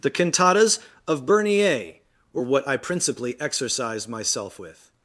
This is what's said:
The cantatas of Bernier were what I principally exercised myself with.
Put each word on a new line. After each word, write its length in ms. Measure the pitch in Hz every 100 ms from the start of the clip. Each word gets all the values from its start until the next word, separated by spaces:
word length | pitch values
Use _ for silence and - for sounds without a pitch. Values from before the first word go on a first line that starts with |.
The 100 | 143
cantatas 680 | - 175 - 180 190 220 - - _ -
of 180 | 151
Bernier 680 | 127 208 208 202 202 131 85 - _ _ _
were 100 | -
what 240 | 123 135
I 120 | 139 131
principally 640 | - 180 - 123 123 123
exercised 680 | 151 - 123 - 117 110 107
myself 520 | 113 104 123 98 -
with. 340 | 85 - _ _